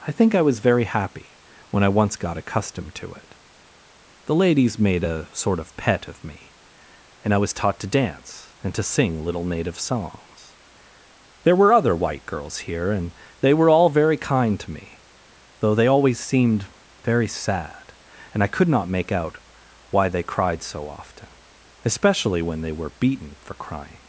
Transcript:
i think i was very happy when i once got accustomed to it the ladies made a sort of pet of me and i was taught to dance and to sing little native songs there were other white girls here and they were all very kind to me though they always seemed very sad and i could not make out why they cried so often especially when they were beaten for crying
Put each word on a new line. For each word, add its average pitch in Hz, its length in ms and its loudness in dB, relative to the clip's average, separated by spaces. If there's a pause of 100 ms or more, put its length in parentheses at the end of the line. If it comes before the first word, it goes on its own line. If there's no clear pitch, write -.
i 151 40 -6
think 226 220 4
i 190 80 4
was 139 180 2
very 120 260 4
happy - 520 -6 (320)
when 101 140 2
i 98 160 4
once 104 160 2
got 85 200 -6
accustomed 85 600 -8
to 87 180 -12
it - 220 -20 (880)
the 143 80 -2
ladies 151 460 2
made 92 240 2
a 80 280 -4
sort 92 280 -2
of - 180 -14
pet - 300 -2
of - 160 -18
me 78 320 -18 (680)
and 104 120 2
i - 20 2
was 101 160 0
taught - 280 -2
to 95 160 -2
dance - 680 -6
and 98 100 -4
to - 80 -4
sing 85 420 -2
little 85 220 -4
native 85 340 -4
songs - 800 -8 (840)
there 175 120 6
were 202 160 4
other 156 240 4
white 80 300 -4
girls 76 340 -10
here 85 300 -4
and 90 220 -2 (300)
they 135 120 6
were 160 160 4
all 165 200 6
very 151 280 2
kind 120 420 0
to - 100 -14
me - 320 -16 (560)
though 107 160 2
they 117 140 4
always 135 300 4
seemed 117 460 0 (400)
very 117 240 0
sad - 640 -6 (400)
and 104 100 0
i 101 120 0
could 180 160 2
not 104 180 0
make 92 240 -2
out 85 260 -4 (520)
why 98 180 4
they 87 140 -2
cried 87 400 -2
so 73 260 -10
often - 400 -18 (560)
especially 117 560 0
when 82 220 -4
they 80 100 -6
were 78 180 -8
beaten 98 520 -2
for - 100 -18
crying - 460 -14 (100)